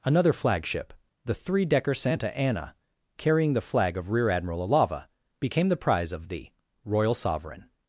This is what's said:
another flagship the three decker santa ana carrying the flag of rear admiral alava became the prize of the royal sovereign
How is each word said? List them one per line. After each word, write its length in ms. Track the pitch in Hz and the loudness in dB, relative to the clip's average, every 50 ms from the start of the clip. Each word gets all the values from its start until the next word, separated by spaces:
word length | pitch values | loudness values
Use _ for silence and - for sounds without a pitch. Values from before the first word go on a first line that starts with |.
| - | 2
another 300 | 135 147 175 175 170 - | 2 2 4 4 4 2
flagship 600 | - - 123 101 87 76 - - 80 69 _ - - _ _ _ _ _ | 2 0 0 0 0 -2 -4 -6 -6 -8 _ -16 -20 _ _ _ _ _
the 100 | 113 101 | -4 -4
three 300 | - - - 185 196 196 | -4 -2 -2 0 0 2
decker 300 | 151 156 - - 147 135 | 4 2 2 2 0 -2
santa 420 | - - 127 143 - - 104 - | 0 0 0 0 -2 -4 -6 -4
ana 380 | - 139 135 113 85 73 - _ _ _ _ _ _ _ _ _ | -2 -2 0 0 -2 -6 -10 _ _ _ _ _ _ _ _ _
carrying 380 | - - 156 156 160 160 151 135 | -2 0 2 2 4 2 2 2
the 60 | 113 | 0
flag 360 | - - - 123 98 90 87 | -2 0 0 2 2 2 0
of 140 | 92 85 95 | -4 -4 0
rear 200 | 110 117 120 107 | 0 2 2 2
admiral 320 | 90 90 85 87 82 85 | 2 0 -2 -4 -4 -4
alava 460 | 90 95 131 156 120 85 80 69 - _ _ _ _ _ _ _ | -2 0 2 2 2 2 -2 -10 -10 _ _ _ _ _ _ _
became 280 | 143 127 - 165 180 190 | -6 -2 0 0 0 0
the 80 | 180 | 0
prize 360 | - - 151 110 87 87 82 | 0 2 0 2 2 0 -4
of 160 | 87 80 85 87 | -6 -8 -8 -8
the 220 | 90 76 - - _ _ _ _ _ _ _ | -10 -10 -10 -14 _ _ _ _ _ _ _
royal 300 | 107 104 107 107 110 117 | -2 0 2 2 2 0
sovereign 560 | - - 98 80 78 82 78 67 82 101 _ _ _ _ | 0 0 -2 -2 -2 -4 -10 -14 -16 -18 _ _ _ _